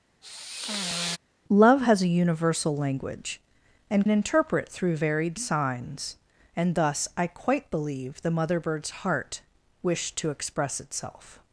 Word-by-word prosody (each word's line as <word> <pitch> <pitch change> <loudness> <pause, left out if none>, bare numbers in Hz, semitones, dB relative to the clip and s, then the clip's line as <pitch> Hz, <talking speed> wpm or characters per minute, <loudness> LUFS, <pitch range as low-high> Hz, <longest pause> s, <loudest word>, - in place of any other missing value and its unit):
Love 230 +6 +9
has 225 -5 +5
a 180 - +3
universal 165 -2 +2
language 135 -2 -4 0.5
and 200 0 +3
interpret 215 +10 +2
through 175 -4 -1
varied 155 +1 0
signs, 140 - -3 0.4
and 170 0 0
thus 150 -4 +1
I 175 - +2
quite 255 +10 -2
believe 145 -4 -5
the 170 - -1
mother 165 +1 0
bird's 155 -2 -5
heart - - -2 0.4
wished 175 -2 -1
to 160 - -1
express 145 - -3
itself. - - -10
165 Hz, 120 wpm, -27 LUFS, 150-195 Hz, 0.5 s, Love